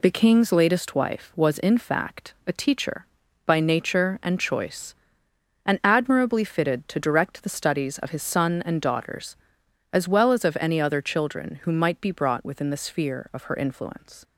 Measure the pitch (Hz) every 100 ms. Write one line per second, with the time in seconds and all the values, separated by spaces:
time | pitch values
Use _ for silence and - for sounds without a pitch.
0 | 185 - 226 226 226 170 165 180 - 139
1 | 135 - - - 156 147 185 233 - -
2 | - - - _ - - - 277 - -
3 | - _ _ _ - 160 160 160 - 185
4 | 185 190 175 180 - 120 82 - - -
5 | _ _ _ _ _ _ - 196 202 226
6 | 254 262 254 226 208 - 143 127 - 160
7 | 151 151 180 - 196 - 156 143 135 -
8 | - 151 - 175 170 170 170 165 143 120
9 | - - - - _ _ _ _ _ 185
10 | 180 202 240 247 - 151 160 160 147 143
11 | - 160 151 - - 147 - 165 165 -
12 | 202 175 139 120 131 139 147 143 - -
13 | 147 127 - 127 - - 139 - - -
14 | - - -